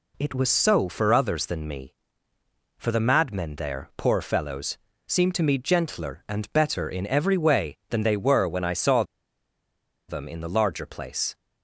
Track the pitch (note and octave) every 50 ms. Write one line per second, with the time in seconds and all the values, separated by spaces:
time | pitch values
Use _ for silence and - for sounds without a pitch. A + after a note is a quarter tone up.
0 | _ _ _ _ C#3+ C#3+ - B2+ C3+ - - - - G#3+ G#3+ D#3+ G2 F2 - -
1 | - G#2+ A2+ C3 C3+ A2 F2 D2+ - - F2 D#2+ D#2 D2+ D2 C2+ C2 C2 _ _
2 | _ _ _ _ _ _ _ _ _ _ _ _ _ _ _ _ - A#2+ G#2+ A2+
3 | A2 A#2+ C3+ D3+ D#3+ B2+ G2+ F#2+ E2+ D#2 D2+ - D2+ C#2+ C2+ C2+ C#2 - _ -
4 | - B2+ A2 F#2+ - - A2 F#2 D2+ C#2+ C#2 C#2 C#2+ - - _ _ _ _ _
5 | _ - - F3+ F3+ F#3 F3+ - E3 D3 C#3 C3 B2+ - F3+ F3 E3+ - - -
6 | E2 C#2+ C2+ - _ - G#2 G#2+ G#2+ - _ D#3 D#3 D3 - F#2 D#2+ D2 - F#2
7 | F#2+ - C3 D3 D#3 F#3+ G3 F3+ D#3 D#3+ C#3 G#2+ E2+ D2+ - _ _ _ - A2
8 | G#2+ A2 G#2+ G2+ F#2+ C3 C#3 A#2 G2 F2 E2+ F2+ F2+ F2 F2 - - C#3+ C3 A#2+
9 | G#2 _ _ _ _ _ _ _ _ _ _ _ _ _ _ _ _ _ _ _
10 | _ - E2 D2 C#2 C#2 D#2 E2 D#2+ E2 F#2 A2 G#2+ G2 E2 - D2 - - -
11 | C#2 C2 - - - - - _ _ _ _ _